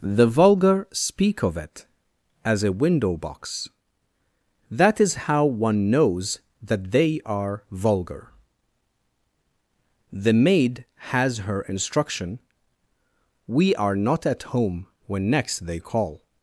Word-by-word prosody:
The 100 +5 +4
vulgar 190 - +5
speak 200 +1 -1
of 85 - -1
it 75 -3 -13 0.6
as 110 -2 0
a 105 - +2
window 140 - +1
box; - - -9 1.0
that 200 - +4
is 205 -5 +1
how 150 0 +3
one 110 -6 0
knows 100 - +1 0.2
that 105 -4 -4
they 155 +8 +2
are 100 -1 -5
vulgar. 95 -2 -3 1.8
The 105 +4 +1
maid 125 -2 +3 0.3
has 125 -2 +1
her 100 -1 -5
instruction; 95 +1 -4 1.1
we 165 - +2
are 100 -1 -1
not 120 +12 -1
at - - -2
home 95 -8 -3 0.2
when 100 +1 -3
next 125 - -1
they 85 -1 -7
call. - - -4
110 Hz, 115 wpm, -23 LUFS, 100-150 Hz, 1.8 s, vulgar